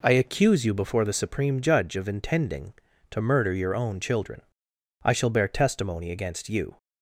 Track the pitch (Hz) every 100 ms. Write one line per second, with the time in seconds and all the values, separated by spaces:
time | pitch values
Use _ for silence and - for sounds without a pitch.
0 | 131 127 - - 208 185 113 101 98 117
1 | 104 - 95 - 139 131 135 151 87 95
2 | 95 101 - 165 123 71 71 - _ _
3 | _ - 110 139 101 92 92 98 120 95
4 | - 117 95 - _ _ _ _ _ _
5 | - 123 123 113 98 - 139 - 101 85
6 | 87 92 95 85 - 107 82 - _ _